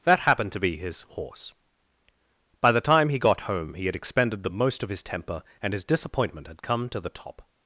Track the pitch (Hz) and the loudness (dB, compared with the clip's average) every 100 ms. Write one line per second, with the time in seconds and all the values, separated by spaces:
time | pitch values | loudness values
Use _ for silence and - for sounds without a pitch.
0 | - 180 - 127 104 98 90 80 90 80 | 6 4 6 2 0 0 -2 -2 -6 -8
1 | - - 69 - - _ _ _ _ _ | -10 -10 -10 -10 -18 _ _ _ _ _
2 | _ _ _ _ _ _ 123 117 143 160 | _ _ _ _ _ _ 4 4 4 4
3 | 151 139 117 98 - 95 78 78 95 85 | 4 4 4 4 0 -4 -4 -4 -4 -4
4 | - - 120 104 95 92 131 - 101 98 | -2 0 0 -2 -6 0 -2 0 -6 -6
5 | - 90 - 82 - _ 104 101 - 160 | -6 -8 -6 -8 -10 _ -4 -4 0 0
6 | - - 120 78 73 80 - 117 120 107 | 0 -2 -2 -4 -16 -14 -4 -2 -2 -6
7 | 85 - - - - _ | -8 -10 -16 -20 -20 _